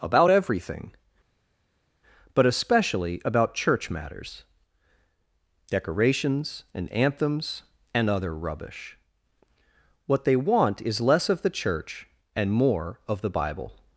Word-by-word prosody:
"About 170 +2 +6
everything; 185 - +1 1.4
but 130 -1 +6
especially 125 - +1
about 115 -1 +1
church - - +1
matters - - -10 1.3
decorations 140 +5 0
and 90 -2 -8
anthems 145 +5 -1 0.3
and 115 -3 +3
other 95 -4 -2
rubbish. 80 -1 -10 1.1
What 140 0 +1
they 130 -2 +4
want 135 - +2
is 115 0 -3
less 140 +8 +4
of 195 -2 0
the 195 - +1
church - - -5 0.3
and 100 -2 0
more 105 -8 0
of 105 -3 -4
the 105 -3 -3
Bible." 75 -3 -5
120 Hz, 110 wpm, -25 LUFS, 95-145 Hz, 1.4 s, About